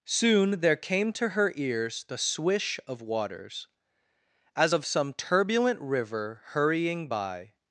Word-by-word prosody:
Soon 200 -5 +3
there 165 -2 +5
came 190 +8 -1
to 230 +1 -1
her 205 -3 +2
ears 115 -5 -3
the 125 - -9
swish 185 +10 0
of 130 -3 -9
waters, 110 -2 -6 0.9
as 160 +3 +4
of 170 -4 +1
some 140 -1 0
turbulent 220 - +2
river 115 -5 -4
hurrying 165 +2 0
by. 95 -3 -6
155 Hz, 130 wpm, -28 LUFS, -, 0.9 s, there